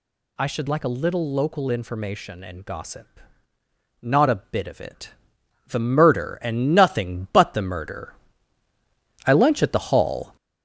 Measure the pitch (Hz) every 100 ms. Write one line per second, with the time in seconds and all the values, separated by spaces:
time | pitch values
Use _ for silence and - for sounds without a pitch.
0 | _ _ _ - 143 - 139 151 127 123
1 | 165 175 156 135 151 - 135 120 117 110
2 | 104 101 - 87 95 90 92 85 80 -
3 | - _ - _ _ _ _ _ _ _
4 | 120 139 143 107 _ 107 87 82 - -
5 | - _ _ _ _ _ _ 120 120 135
6 | 165 104 - - 120 117 131 185 185 -
7 | 90 90 92 - - 110 95 90 76 -
8 | - - _ _ _ _ _ _ _ _
9 | _ _ - 143 269 294 147 107 - 131
10 | 82 65 - _ _ _